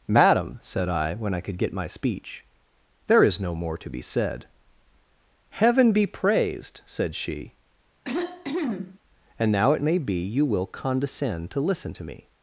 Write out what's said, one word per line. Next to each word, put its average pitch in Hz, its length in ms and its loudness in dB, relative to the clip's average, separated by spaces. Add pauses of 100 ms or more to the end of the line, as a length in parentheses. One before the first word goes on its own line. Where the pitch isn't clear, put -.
"Madam," 110 540 4
said 90 280 -2
I, 82 260 0
when 107 180 -2
I 90 80 -2
could 90 160 -6
get - 160 0
my 92 140 -4
speech. - 580 -6 (600)
"There 220 160 6
is 101 160 4
no 90 160 -2
more 82 220 -4
to - 120 -12
be 64 120 -6
said." 90 460 -2 (1000)
"Heaven 240 420 4
be 208 140 4
praised!" 123 800 -2
said 85 300 -2
she. 73 400 -8 (1800)
"And 110 120 2
now 104 220 4
it 156 80 0
may 160 160 0
be, 98 280 -2
you 120 200 0
will 98 220 0
condescend 127 840 -4
to 139 100 -2
listen 165 320 -4
to - 100 -12
me. - 260 -12 (140)